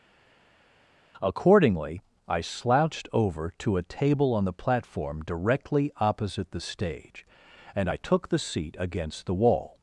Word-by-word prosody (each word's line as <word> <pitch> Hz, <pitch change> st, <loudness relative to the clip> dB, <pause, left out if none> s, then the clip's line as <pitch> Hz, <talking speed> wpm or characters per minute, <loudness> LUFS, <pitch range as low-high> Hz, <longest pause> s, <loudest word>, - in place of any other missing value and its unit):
Accordingly, 175 Hz, -, +5 dB, 0.3 s
I -, -, 0 dB
slouched 150 Hz, +6 st, +1 dB
over 90 Hz, -6 st, 0 dB
to 105 Hz, -5 st, 0 dB
a 90 Hz, -, 0 dB
table 140 Hz, -, +1 dB
on 105 Hz, -2 st, +1 dB
the 90 Hz, -, -1 dB
platform 85 Hz, -, -3 dB
directly 125 Hz, -, 0 dB
opposite 105 Hz, -2 st, -1 dB
the -, -, -7 dB
stage -, -, -8 dB, 0.5 s
and 100 Hz, -2 st, 0 dB
I -, -, -1 dB
took 185 Hz, 0 st, 0 dB
the 170 Hz, -, +1 dB
seat 85 Hz, -, -5 dB
against 85 Hz, -4 st, -6 dB
the 95 Hz, -, -1 dB
wall. 115 Hz, +5 st, +3 dB
105 Hz, 135 wpm, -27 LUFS, 90-140 Hz, 0.5 s, Accordingly